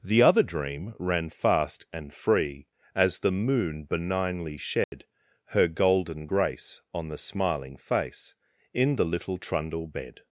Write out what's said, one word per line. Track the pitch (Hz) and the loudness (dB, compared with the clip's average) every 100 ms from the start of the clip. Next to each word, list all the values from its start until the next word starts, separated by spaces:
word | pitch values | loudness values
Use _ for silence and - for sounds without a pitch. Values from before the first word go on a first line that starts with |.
The | 92 113 | 4 6
other | 127 196 | 8 6
dream | 117 80 71 71 101 - | 0 -2 -4 -6 -8 -6
ran | 90 87 82 | 0 0 -2
fast | - 113 85 76 - - | 0 2 4 2 -4 -10
and | 82 73 | -10 -10
free, | - - 104 76 71 - _ _ 98 | -4 2 2 2 -6 -18 _ _ 0
As | 95 - | 0 2
the | 98 | 0
moon | 92 117 135 87 78 | 0 0 0 0 -4
benignly | 76 85 87 95 92 90 80 73 | -4 -4 -2 -2 -2 -4 -6 -8
shed | - 117 104 - - _ _ _ _ | -4 -2 -4 -6 -18 _ _ _ _
Her | 107 87 | 2 2
golden | 80 95 95 85 78 | 4 4 4 0 -8
grace | 76 95 85 65 - - _ | -2 0 0 -2 -12 -14 _
on | 87 80 | -8 -6
the | 76 | -8
smiling | - 98 92 76 67 69 | -6 -2 0 0 -6 -14
face | _ 117 69 - - _ _ _ _ | _ -2 -2 -10 -16 _ _ _ _
In | 120 135 131 | 0 0 2
the | 85 | 2
little | 87 - 92 | 0 -2 -6
trundle | - 82 80 82 80 | -2 -2 -2 -6 -6
bed. | 76 64 - _ | -8 -10 -14 _